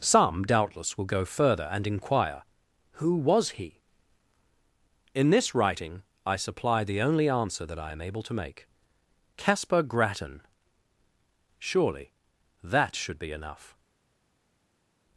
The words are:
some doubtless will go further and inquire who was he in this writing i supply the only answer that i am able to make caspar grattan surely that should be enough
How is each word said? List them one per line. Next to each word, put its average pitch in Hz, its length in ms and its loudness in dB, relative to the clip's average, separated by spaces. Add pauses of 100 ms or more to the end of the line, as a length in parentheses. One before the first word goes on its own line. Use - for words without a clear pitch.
some 98 400 4
doubtless 104 540 0
will 101 80 -4
go 95 200 -2
further 98 460 0
and 101 140 -4
inquire 101 580 -2 (500)
who 170 220 -2
was 170 360 2
he 85 260 -12 (1400)
in 135 160 4
this 233 240 4
writing 92 480 0 (240)
i 98 120 0
supply 113 460 0
the 101 180 -2
only 151 280 2
answer 113 380 -2
that 80 120 -8
i 78 120 -10
am 76 100 -10
able 98 220 -8
to - 100 -8
make 92 340 -8 (680)
caspar 185 460 2
grattan 107 580 -2 (1160)
surely 87 520 -2 (520)
that 123 320 2
should 80 240 -8
be 78 140 -8
enough 76 440 -14 (1400)